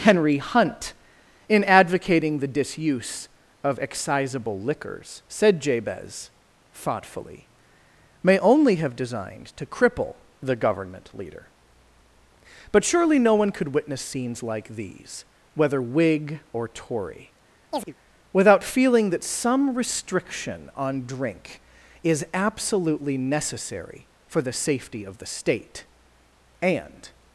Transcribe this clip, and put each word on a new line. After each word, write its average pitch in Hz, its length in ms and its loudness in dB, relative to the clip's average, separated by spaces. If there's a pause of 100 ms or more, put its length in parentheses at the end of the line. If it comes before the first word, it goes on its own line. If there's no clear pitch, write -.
Henry 160 360 4
Hunt, - 560 0 (540)
in 214 160 4
advocating 175 760 4
the 135 80 -2
disuse 135 800 -4 (340)
of 139 160 0
excisable 131 800 -4
liquors," - 680 -8
said 208 320 4
Jabez, 117 720 -4 (420)
thoughtfully," - 720 -10 (760)
may 190 160 6
only 240 360 6
have 151 200 -4
designed 117 520 -8 (100)
to - 80 -10
cripple - 500 0 (260)
the 135 140 0
Government; 98 580 -4
leader - 380 -14 (1200)
but 208 120 6
surely 330 360 4
no 226 160 6
one 208 160 2
could 151 220 -6
witness 139 280 -4
scenes 120 400 -8
like 110 280 -6
these, - 560 -14 (280)
whether 143 280 2
Whig 151 580 0 (140)
or 117 140 -4
Tory, - 640 -10 (1000)
without 196 320 6
feeling 240 460 2
that 165 140 -2
some 269 500 0
restriction 156 1040 -6
on 135 300 -6
drink 123 560 -10 (400)
is 165 300 0
absolutely 165 840 -2
necessary 131 920 -6 (180)
for - 160 0
the 123 100 -4
safety 123 520 -4
of 95 140 -14
the - 80 -14
State - 600 -4 (760)
and 95 500 -4 (240)